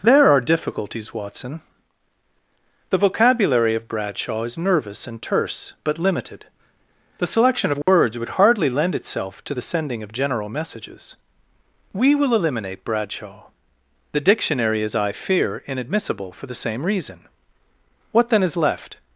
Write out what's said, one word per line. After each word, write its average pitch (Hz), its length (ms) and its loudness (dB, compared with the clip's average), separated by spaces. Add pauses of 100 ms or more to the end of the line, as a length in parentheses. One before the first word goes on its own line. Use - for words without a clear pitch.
"There 247 280 6
are 139 100 6
difficulties, 120 720 -4
Watson. 120 480 -6 (1300)
The 190 80 2
vocabulary 175 760 2
of 113 120 -6
Bradshaw 110 560 -4
is 117 140 -6
nervous 165 500 -2
and 117 140 -10
terse, - 640 -2
but 151 160 -2
limited. 165 480 -4 (720)
The 180 80 0
selection 233 440 2
of 143 80 0
words 143 400 4
would 117 240 -4
hardly 202 300 4
lend 160 240 0
itself - 500 -6
to 143 100 -6
the 123 80 -2
sending 135 420 -2
of 104 100 -12
general 120 360 -2
messages. 113 680 -8 (760)
We 262 220 4
will 277 200 2
eliminate 120 500 -2
Bradshaw. 104 600 -6 (640)
The 143 100 0
dictionary 120 640 2
is, 107 120 -2
I 104 180 0
fear, 131 520 -2
inadmissible 123 680 -4
for - 140 -14
the 123 100 -10
same 120 300 -2
reason. 180 420 -4 (840)
What 226 180 4
then 208 140 4
is 170 120 0
left?" 147 440 -2 (160)